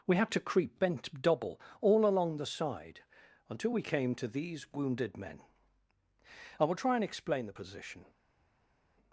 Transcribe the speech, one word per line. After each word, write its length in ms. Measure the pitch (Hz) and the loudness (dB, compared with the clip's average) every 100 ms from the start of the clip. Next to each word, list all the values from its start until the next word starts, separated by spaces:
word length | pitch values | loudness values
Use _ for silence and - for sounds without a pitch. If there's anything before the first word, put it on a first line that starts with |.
| - | 2
We 100 | 180 | 2
had 140 | 220 | 2
to 80 | - | -2
creep, 400 | - 190 180 - | 2 2 2 0
bent 420 | 185 147 - 139 | 0 0 -8 0
double, 380 | 165 156 101 - - - | 2 2 0 -8 -18 2
all 260 | 214 220 | 6 6
along 320 | 214 190 170 151 | 6 4 2 -2
the 80 | |
side, 580 | 147 - 160 92 80 - _ - - _ _ | -6 -2 -2 -4 -10 -18 _ -20 -20 _ _
until 220 | 113 226 | -4 0
we 120 | 233 | -2
came 340 | - 151 127 120 | 0 0 0 -2
to 120 | 120 | -4
these 440 | 131 170 156 - | -4 -6 -10 -10
wounded 440 | 143 139 123 113 - | -4 -2 -2 -4 -6
men. 240 | 87 - - _ _ _ _ _ _ _ - - - - | -12 -14 -20 _ _ _ _ _ _ _ -20 -20 -20 0
I 60 | |
will 100 | 156 | 0
try 200 | 180 262 | 2 0
and 100 | 247 | 0
explain 420 | 185 - - 139 107 | -2 -6 -4 -2 -4
the 60 | |
position. 540 | 95 92 92 - - 90 _ _ _ _ _ _ _ _ _ _ | -10 -12 -12 -14 -16 -20 _ _ _ _ _ _ _ _ _ _